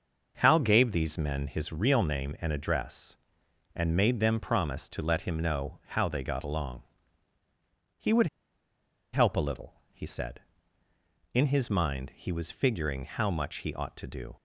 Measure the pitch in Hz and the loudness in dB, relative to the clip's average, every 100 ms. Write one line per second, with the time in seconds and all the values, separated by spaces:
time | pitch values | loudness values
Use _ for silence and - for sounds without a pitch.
0 | _ _ _ - 131 160 110 107 127 85 | _ _ _ 2 4 6 6 6 6 2
1 | 78 - 73 71 69 80 76 78 117 131 | 0 0 0 0 -2 -2 -4 0 2 2
2 | 82 69 69 - 80 73 78 76 57 - | 2 0 -4 -4 -2 -2 0 -2 -2 -10
3 | - - _ _ _ _ _ - 82 82 | -12 -14 _ _ _ _ _ -2 0 4
4 | 107 120 110 113 - 113 80 67 - - | 2 2 0 0 0 0 0 -4 -6 -4
5 | 80 82 - 80 82 73 69 - - - | 0 0 0 -2 0 -2 -4 -10 -8 -2
6 | 92 73 67 67 71 78 67 64 - _ | -2 -2 -4 -4 -4 -4 -4 -8 -16 _
7 | _ _ _ _ _ _ _ _ _ _ | _ _ _ _ _ _ _ _ _ _
8 | 214 226 196 _ _ _ _ _ _ _ | 2 4 2 _ _ _ _ _ _ _
9 | _ 135 113 92 73 65 - _ _ _ | _ 4 4 4 0 -4 -10 _ _ _
10 | 92 - 60 - _ _ _ _ _ _ | -8 -6 -6 -8 _ _ _ _ _ _
11 | _ _ _ 120 139 143 123 95 80 69 | _ _ _ 2 2 2 2 2 2 0
12 | 65 - - 85 82 - 131 98 78 67 | -6 -8 -4 -2 -4 0 0 0 -2 -2
13 | 65 - 104 82 71 - - - 71 - | -6 -4 -2 0 -4 -4 -6 -4 -6 -8
14 | 67 67 58 - | -10 -8 -10 -12